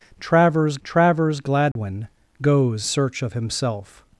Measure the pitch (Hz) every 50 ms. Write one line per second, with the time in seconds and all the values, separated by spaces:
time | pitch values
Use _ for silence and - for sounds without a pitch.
0 | _ _ - _ - - 165 165 170 170 156 160 156 151 143 139 - - - 170
1 | 170 175 170 156 160 156 151 143 - - 139 143 147 147 - 113 107 98 95 101
2 | 110 - _ _ _ _ _ _ 135 147 143 143 131 123 113 107 101 - - 147
3 | 139 127 - - 131 113 - 120 113 110 - - 143 120 110 101 98 - - -
4 | _ _ _